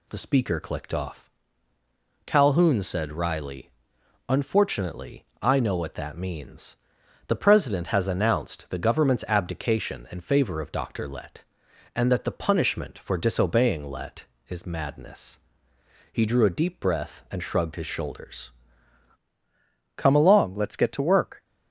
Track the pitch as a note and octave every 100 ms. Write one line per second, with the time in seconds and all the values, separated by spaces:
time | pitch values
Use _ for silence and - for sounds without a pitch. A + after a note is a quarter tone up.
0 | _ - - C#3 A#2+ D#2+ - D2 - D2+
1 | C#2 - - _ _ _ _ _ _ _
2 | _ _ - D3 C#3+ C#3+ F3 A#2 F#2+ F2
3 | D2+ D#2 E2+ D#2+ C#2+ C#2 - _ _ _
4 | _ _ - C3+ C#3 G3 G3+ - F#2 A#2
5 | C3 A2+ _ _ A#2 C#3 A2 F2+ E2 -
6 | D2+ C#2+ F#2 D#2+ C2 - - - _ _
7 | _ _ - A2 G3 G#3 C3+ F#2+ E2+ G#2
8 | F#2 F#2 A2 F#2 B1+ - - F2+ G#2+ C3
9 | C#3+ B2+ - G#2+ F#2 F2 - A2 - A#1+
10 | A#1+ F#2 - C#3+ A2+ D#2+ - F2 - -
11 | C#2 C2+ - - _ _ _ _ _ -
12 | B2 B2 - - - G3+ B2 - - -
13 | - F2+ A2+ - F2+ A2+ B2 D#2+ C#2+ C2+
14 | C#2 - - _ _ F2+ F2+ E2 D2 -
15 | A1+ - - - _ _ _ _ _ _
16 | _ - A2 A#2+ G#2 F2+ F3 - F#2+ D#2+
17 | D2 - _ F#2 - F#2 E2 D#2+ D#2+ -
18 | D2+ D2 - - - _ _ _ _ _
19 | _ _ _ _ _ _ _ _ _ -
20 | C#3 C#3+ E3 G#3 G2 G2 G#2 - A#2 -
21 | C#3+ F#3+ G#2 - _ _ _